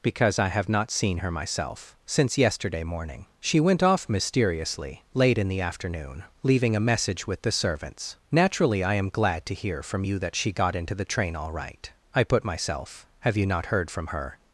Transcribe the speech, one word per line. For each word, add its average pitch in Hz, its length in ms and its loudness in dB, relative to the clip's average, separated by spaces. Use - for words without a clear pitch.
"Because 113 360 2
I 101 80 4
have 95 200 0
not 107 220 0
seen 92 300 -2
her 95 100 -4
myself - 640 -6
since 143 320 2
yesterday 98 440 2
morning. 82 440 -8
She - 200 2
went 180 240 4
off 185 260 4
mysteriously, 82 1040 0
late 127 240 4
in 101 100 0
the 95 140 -2
afternoon, 85 640 -6
leaving 123 340 4
a 107 120 2
message 110 400 0
with 92 160 -4
the 117 80 2
servants. - 640 -4
Naturally 151 520 4
I 98 120 2
am 98 140 0
glad 92 360 0
to - 80 -6
hear 90 300 -6
from 95 200 -2
you 98 160 -2
that 87 180 -4
she - 160 -2
got 90 220 0
into 87 200 -4
the 95 100 -4
train 87 320 -2
all 78 160 -6
right." - 400 -10
"I 127 100 4
put 117 220 2
myself. - 600 -6
Have 110 160 0
you 101 100 4
not 92 200 0
heard 90 240 0
from 80 160 -6
her?" 71 320 -6